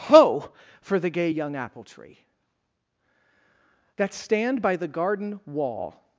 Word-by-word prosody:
Ho! 310 +2 +8 0.3
for 195 -1 0
the 180 0 -2
gay 170 0 0
young 155 -3 -3
apple 120 -5 -9
tree - - -23 1.8
That 200 -1 -1
stand 230 +4 -1
by 195 -4 +2
the 175 -1 -6
garden 200 +6 -3
wall 145 -6 -6
180 Hz, 125 wpm, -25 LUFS, 155-205 Hz, 1.8 s, Ho